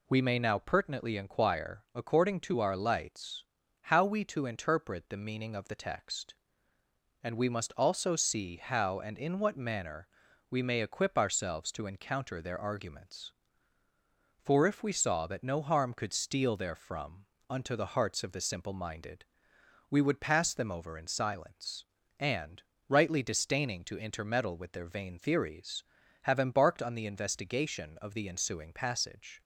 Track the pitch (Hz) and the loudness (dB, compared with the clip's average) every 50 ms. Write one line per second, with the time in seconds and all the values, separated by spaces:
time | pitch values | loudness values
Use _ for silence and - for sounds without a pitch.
0 | _ _ 131 131 127 127 123 120 117 113 107 101 - - - 190 196 - 139 123 | _ _ 4 4 6 4 2 4 4 4 4 2 2 4 2 2 2 2 -4 -4
1 | - 117 110 101 98 101 - - 113 101 87 78 - - - 101 _ _ _ 120 | -2 -2 -2 -2 -4 -4 2 4 6 6 6 2 -2 -6 -8 -12 _ _ _ -10
2 | - - - 156 180 208 196 175 - - - 120 107 98 95 92 101 117 113 85 | -2 4 6 6 6 6 2 -4 -2 0 2 2 4 2 2 2 2 2 2 2
3 | 80 - _ - - - - - - _ _ _ _ _ _ _ _ - 160 165 | 0 -6 _ -14 -12 -10 -10 -12 -14 _ _ _ _ _ _ _ _ 4 6 6
4 | 190 202 208 214 196 - - 160 139 123 113 - - - 160 156 _ - 98 85 | 6 4 2 -2 -4 -2 -2 -2 -2 -2 -6 -4 0 2 2 2 _ -4 -6 -6
5 | - _ 101 101 104 110 107 110 110 113 107 101 98 - 107 - - 101 - - | -6 _ -8 -6 -6 -6 -6 -6 -6 -6 -6 -8 -6 -8 -10 -8 -6 -6 -6 -6
6 | _ - - - - - - _ _ _ _ _ _ _ _ _ _ _ _ _ | _ -8 -8 -8 -8 -12 -18 _ _ _ _ _ _ _ _ _ _ _ _ _
7 | _ _ _ _ - 117 117 113 127 127 120 117 113 - - - 131 156 185 - | _ _ _ _ -8 -6 0 0 0 2 2 0 -2 -2 0 2 4 4 4 2
8 | - 190 170 160 - - - 110 98 87 85 85 - - 131 117 104 92 95 95 | 0 0 2 2 0 0 0 -2 -2 -4 -8 -10 -6 -2 0 2 2 2 0 -2
9 | - 107 107 - 131 160 180 196 214 208 - 139 123 117 110 101 87 78 76 78 | -4 -6 -8 -6 -6 -4 -2 0 0 0 0 0 -4 -2 -2 -2 -4 -6 -10 -12
10 | - _ _ _ _ _ _ _ _ _ 131 127 127 127 120 117 110 - - - | -14 _ _ _ _ _ _ _ _ _ -2 -2 0 2 0 0 0 -2 0 0
11 | 190 196 _ 131 107 95 - - 104 92 82 80 - - - - 110 98 98 - | 0 2 _ 2 2 4 2 -2 -2 -2 -4 -4 -6 -6 -6 -6 -6 -6 -8 -10
12 | - - 139 139 135 - - 85 80 87 90 - 104 104 107 98 - 87 71 67 | -6 -4 -4 -4 -4 -6 -8 -6 -6 -6 -6 -4 -4 -4 -4 -4 -8 -10 -12 -14
13 | - _ - - - - _ _ _ _ _ _ _ _ _ _ _ _ _ _ | -18 _ -14 -14 -14 -14 _ _ _ _ _ _ _ _ _ _ _ _ _ _
14 | _ _ _ _ _ _ _ _ _ - 139 139 151 196 202 - - 214 185 - | _ _ _ _ _ _ _ _ _ 4 6 6 6 4 2 -2 -6 -4 0 2
15 | - - 92 82 80 85 98 90 - 131 135 156 147 143 170 147 135 123 117 - | 2 2 2 0 0 -4 -6 -6 -4 -2 -2 -2 0 2 2 2 2 2 -2 -4
16 | 117 98 - - - - - 135 131 123 110 95 95 87 78 - - - - 90 | -4 -2 -2 -4 -2 0 0 2 2 2 2 0 -2 -4 -4 -8 -8 -8 -6 -6
17 | 76 73 82 98 98 _ _ _ _ _ 127 131 127 - 127 107 101 92 - 135 | -6 -8 -12 -18 -20 _ _ _ _ _ -4 -4 -2 -4 -2 -2 -2 0 2 2
18 | 113 98 - - - 95 - 92 - - - 92 - 101 95 95 90 85 80 82 | 2 2 0 -4 -6 -4 -6 -4 -4 -4 -4 -4 -6 -6 -6 -4 -6 -6 -6 -8
19 | 87 82 80 - - _ _ _ _ _ _ _ _ - _ _ _ _ 143 143 | -12 -12 -14 -14 -18 _ _ _ _ _ _ _ _ -20 _ _ _ _ 4 6
20 | 143 139 139 - - - 151 160 170 - - - 123 104 90 85 80 82 80 80 | 6 6 2 0 2 2 4 4 4 2 0 -2 -2 -2 -4 -6 -6 -8 -10 -10
21 | 82 - - - 113 107 101 90 80 - - _ - - - - - _ _ _ | -8 -6 -2 -2 -2 -2 -2 -6 -10 -16 -18 _ -12 -10 -10 -10 -14 _ _ _
22 | _ _ _ - 139 143 120 87 78 78 90 - _ _ _ _ _ _ 135 143 | _ _ _ -4 -2 0 0 -2 -4 -8 -14 -20 _ _ _ _ _ _ 6 6
23 | 170 165 160 143 120 113 107 - - - 139 139 147 123 98 85 85 - 110 82 | 6 6 4 0 0 0 0 -2 0 2 2 0 0 -2 -4 -8 -8 -8 -8 -6
24 | 110 107 - - 104 104 117 127 120 95 87 82 90 90 - 90 87 87 95 101 | -6 -6 -6 -6 -4 0 0 0 0 0 -4 -6 -8 -8 -8 -8 -8 -6 -6 -6
25 | 98 92 87 - - 143 160 170 104 76 78 82 - - - - - _ _ _ | -6 -6 -10 -4 0 2 2 2 2 -2 -6 -12 -12 -10 -10 -10 -10 _ _ _
26 | _ _ _ _ - - 135 123 135 131 - 135 139 165 170 - - 120 120 113 | _ _ _ _ 0 2 4 4 2 4 6 8 6 6 6 2 -6 -6 -4 -4
27 | 110 104 101 95 104 98 - - 104 90 - 127 156 151 - - 85 76 78 - | -6 -6 -4 -4 -4 -4 -2 -4 -4 -2 0 -2 0 -2 -4 -8 -8 -10 -12 -12
28 | - 104 104 113 104 95 87 92 - - 98 80 76 82 - - 131 123 120 - | -12 -8 -6 -6 -6 -6 -4 -4 -4 -4 -4 -6 -8 -12 -8 -4 -4 -2 -2 -2
29 | - - - 101 - - - - _ | -4 -4 -6 -16 -16 -18 -18 -18 _